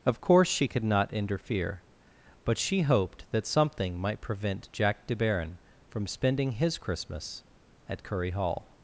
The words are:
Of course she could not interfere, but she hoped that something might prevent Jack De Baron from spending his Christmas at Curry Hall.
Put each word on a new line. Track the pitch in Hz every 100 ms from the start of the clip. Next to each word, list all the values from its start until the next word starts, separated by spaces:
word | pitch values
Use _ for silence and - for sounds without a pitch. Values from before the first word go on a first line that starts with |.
Of | - 117
course | - 180 180
she | - 135
could | 120
not | 110 104 101
interfere, | 107 101 98 - 101 90 92 - - - - - -
but | - 113
she | - 196
hoped | 143 120 92 - -
that | 113
something | - 151 151 - 95 90
might | 98 107
prevent | - 101 104 95 -
Jack | - 104 -
De | -
Baron | 113 113 95 82 90 - - -
from | 113 101
spending | - 131 135 135
his | 110 165 165
Christmas | - 82 - 78 - - - - - - -
at | 98
Curry | - 95 90
Hall. | 92 90 - - -